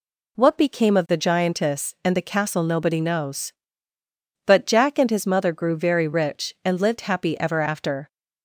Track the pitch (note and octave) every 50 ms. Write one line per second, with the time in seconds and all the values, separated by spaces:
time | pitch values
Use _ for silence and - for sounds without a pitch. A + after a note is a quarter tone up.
0 | _ _ _ _ _ _ _ - A#3 D4 - - D4+ C4+ - - A3+ G#3 G#3 F#3+
1 | F3 - F3+ D#3 - F3+ E3+ F3 F3 F3 E3+ - E3 D3 C#3+ C#3+ - - - _
2 | _ F#3 F#3 F#3 - - - G3+ G3+ G3+ - F#3 E3 E3 E3 E3 D#3+ E3+ E3 D#3+
3 | D#3+ E3+ E3+ D#3+ D3 C#3 C#3 - - - _ _ _ _ _ _ _ _ _ _
4 | _ _ _ _ _ _ _ _ _ - G3 F#3 - - - A3 C4 D4 C#4+ -
5 | C4+ A3+ A3+ G3+ - G3 F#3 F#3+ F#3+ F3+ E3 - E3+ E3+ E3 D#3+ E3+ E3+ F3 E3+
6 | D#3+ D3+ D3 E3+ D#3 D3 - - - - - _ _ F#3 F#3 F3 G3 A3 A#3 -
7 | - - F#3+ F3+ - E3 D3+ - D#3+ D#3+ E3 D#3+ D3+ D3+ D#3 - - E3 C#3 C3+
8 | C#3+ _ _ _ _ _ _ _